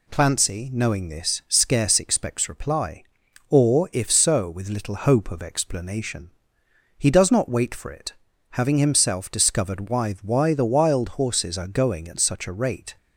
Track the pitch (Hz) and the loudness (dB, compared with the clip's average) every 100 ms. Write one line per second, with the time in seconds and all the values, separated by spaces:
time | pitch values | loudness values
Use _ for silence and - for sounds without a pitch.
0 | _ - 139 135 - 101 131 123 120 101 | _ 0 2 2 -2 -2 -6 -2 0 0
1 | 87 78 82 - _ - - 120 104 - | -4 -6 -6 -6 _ 0 2 0 2 0
2 | 90 - - - - - 139 156 92 - | 0 -4 -4 -6 -8 -6 -4 -2 -4 -10
3 | _ _ _ _ _ 143 117 131 185 131 | _ _ _ _ _ 6 6 4 2 -4
4 | 107 - - 147 87 82 95 104 - 104 | 0 2 4 2 0 -8 -6 -6 -6 -2
5 | - 127 - 85 82 - - 90 90 107 | 4 4 2 -10 -8 -8 -6 -8 -8 -8
6 | 107 - 78 _ _ _ _ _ _ _ | -8 -12 -18 _ _ _ _ _ _ _
7 | 143 165 190 240 - 120 123 - - 69 | 6 6 6 4 2 -2 -2 -6 -12 -12
8 | - - _ _ _ - 123 147 147 139 | -16 -16 _ _ _ -2 2 4 4 2
9 | - 92 - 110 - - 92 95 101 120 | 0 -2 -6 -2 0 0 -4 -6 -4 -2
10 | 110 95 98 123 160 143 117 135 160 135 | -2 -6 -2 0 0 0 2 2 2 2
11 | 113 - 131 - 90 90 90 104 131 85 | -2 -2 -2 -2 -4 -8 -4 0 0 -2
12 | 85 85 - 92 - 92 127 98 - - | -10 -4 -2 -2 -10 -6 -6 -6 -12 -20
13 | _ | _